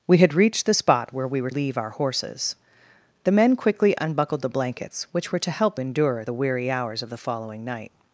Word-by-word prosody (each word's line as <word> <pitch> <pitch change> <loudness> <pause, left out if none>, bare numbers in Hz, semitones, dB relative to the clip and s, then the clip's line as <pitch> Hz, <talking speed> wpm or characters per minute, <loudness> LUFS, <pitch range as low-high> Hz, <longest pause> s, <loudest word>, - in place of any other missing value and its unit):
We 180 +1 +8
had 180 -3 +7
reached 210 +6 +4
the 215 - +4
spot 120 - +3
where 130 0 -4
we 135 0 -2
were 130 +1 -4
leave 135 -1 -3
our 110 -2 -3
horses. 130 +3 -3 0.7
The 185 - +3
men 225 +5 +6
quickly 210 -5 +3
unbuckled 150 -2 -1
the 130 - -2
blankets 125 0 -5
which 175 0 -3
were 180 - 0
to 175 - -2
help 205 0 0
endure 130 -2 -1
the 120 - -6
weary 130 0 -2
hours 120 -4 -3
of 120 - -12
the 120 - -9
following 110 -2 -8
night. 120 -3 -9
135 Hz, 215 wpm, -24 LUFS, 125-175 Hz, 0.7 s, We